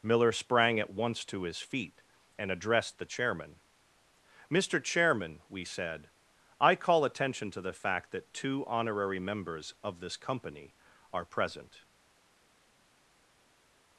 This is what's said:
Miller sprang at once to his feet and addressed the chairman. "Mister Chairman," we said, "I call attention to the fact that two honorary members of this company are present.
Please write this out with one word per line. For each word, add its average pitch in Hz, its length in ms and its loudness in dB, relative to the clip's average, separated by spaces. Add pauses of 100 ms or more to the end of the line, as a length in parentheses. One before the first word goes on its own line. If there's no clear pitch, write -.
Miller 117 280 4
sprang 117 480 4
at 107 100 -2
once 110 360 -2
to 95 180 -6
his 85 160 -6
feet - 420 -8 (360)
and 101 140 -4
addressed 104 460 2
the 90 80 -8
chairman. 82 540 -4 (880)
"Mister 175 300 2
Chairman," 113 720 2
we 92 160 -8
said, 82 460 -6 (500)
"I 175 160 8
call 165 280 4
attention 123 480 -2
to 98 80 -8
the 90 120 -4
fact 92 400 -4
that - 200 -8
two 135 340 -4
honorary 104 520 0
members 92 640 -6
of 95 160 -8
this 90 180 -8
company 76 600 -8 (360)
are 87 120 -4
present. - 640 -6 (2000)